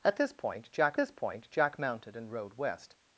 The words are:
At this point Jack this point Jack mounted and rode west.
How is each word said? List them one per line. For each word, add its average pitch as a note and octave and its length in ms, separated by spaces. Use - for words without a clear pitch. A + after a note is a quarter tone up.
At G3+ 120
this C#4+ 180
point G#2 380
Jack D3 280
this C#4 180
point G2+ 380
Jack D3 280
mounted A#2 380
and A2+ 160
rode G#2+ 260
west. A#2 380